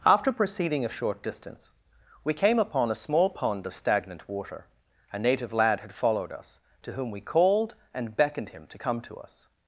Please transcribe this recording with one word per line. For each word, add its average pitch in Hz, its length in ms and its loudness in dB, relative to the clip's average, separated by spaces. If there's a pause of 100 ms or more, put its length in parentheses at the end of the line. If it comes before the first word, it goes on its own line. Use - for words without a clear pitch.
After 208 280 6
proceeding 170 520 0
a 113 60 -2
short 104 320 -4
distance - 520 -12 (500)
we 151 100 0
came 214 240 4
upon 135 320 2
a 113 60 0
small 165 340 2
pond 104 380 -4
of 92 80 -8
stagnant 95 520 -2
water. 98 380 -8 (480)
A 104 60 -6
native 120 340 0
lad 110 280 4
had 107 120 -16
followed 107 380 0
us, - 280 -14 (220)
to 113 120 -10
whom 123 180 -6
we 101 100 -8
called 196 540 2 (180)
and 117 220 -6
beckoned 147 340 0
him 78 200 -16
to - 100 -18
come 120 240 -2
to - 160 -14
us. - 320 -18 (180)